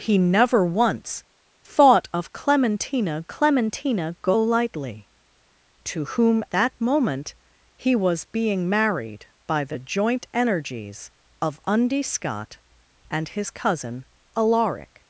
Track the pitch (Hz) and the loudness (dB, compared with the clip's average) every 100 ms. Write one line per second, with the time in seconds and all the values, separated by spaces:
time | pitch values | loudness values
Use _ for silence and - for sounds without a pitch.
0 | - 202 180 190 247 226 175 175 233 117 | 2 2 4 4 4 4 2 2 0 0
1 | - - _ _ _ _ - - 277 202 | -8 -14 _ _ _ _ -4 6 8 8
2 | - 175 - - - 285 247 208 - 262 | 2 -6 -6 -6 0 2 2 -2 -4 -2
3 | 190 151 165 - 302 277 220 - 277 220 | -2 -4 -8 0 2 2 0 -2 -2 -2
4 | 160 175 - 220 220 233 233 156 135 107 | -2 -2 0 2 2 0 -2 -4 -8 -10
5 | - _ _ _ _ _ _ _ - 165 | -16 _ _ _ _ _ _ _ -8 -6
6 | 143 - 226 220 - 185 247 _ 233 294 | -4 2 4 2 0 0 0 _ 0 2
7 | 226 135 147 - _ _ _ _ 262 240 | 0 -2 -8 -16 _ _ _ _ 0 2
8 | 185 170 - 220 226 190 180 208 220 165 | 2 0 -4 -4 -2 0 0 0 0 -2
9 | 113 104 - _ - 156 135 151 131 196 | -6 -12 -18 _ -4 -2 -2 -8 -6 -2
10 | 214 247 - 233 247 180 147 123 101 101 | 0 -2 -4 -2 0 -2 -4 -10 -10 -14
11 | - _ _ _ 160 143 - 214 240 277 | -18 _ _ _ -6 -4 -2 0 0 -2
12 | 277 - 131 104 107 - _ _ _ _ | -4 -6 -6 -6 -10 -16 _ _ _ _
13 | - 156 156 208 202 - 226 170 120 120 | -6 -6 -4 -6 -8 -2 -2 -2 -4 -10
14 | - _ _ 220 220 226 220 107 71 _ | -12 _ _ -2 2 2 0 -4 -12 _